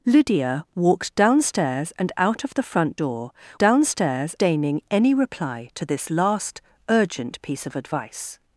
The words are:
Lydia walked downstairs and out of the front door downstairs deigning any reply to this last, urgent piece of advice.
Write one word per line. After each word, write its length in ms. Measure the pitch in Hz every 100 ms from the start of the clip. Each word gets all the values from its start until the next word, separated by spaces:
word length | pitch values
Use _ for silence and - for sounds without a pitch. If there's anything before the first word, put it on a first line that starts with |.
Lydia 600 | - 277 269 180 127 131 -
walked 400 | - 175 185 -
downstairs 800 | - 208 277 294 - 143 131 156 -
and 120 | 185 -
out 260 | 185 226
of 120 | 277
the 80 | -
front 340 | - 180 160
door 380 | - 147 117 120 _ - -
downstairs 800 | 208 254 302 - 165 127 151 -
deigning 440 | 185 156 147 147 _
any 220 | 202 254
reply 560 | 269 262 - 147 117 120
to 120 | - 151
this 240 | 143 -
last, 500 | 165 190 208 - - _ _ -
urgent 500 | 226 196 - 123 -
piece 260 | - 139 -
of 100 | 135
advice. 640 | - 147 110 - - - _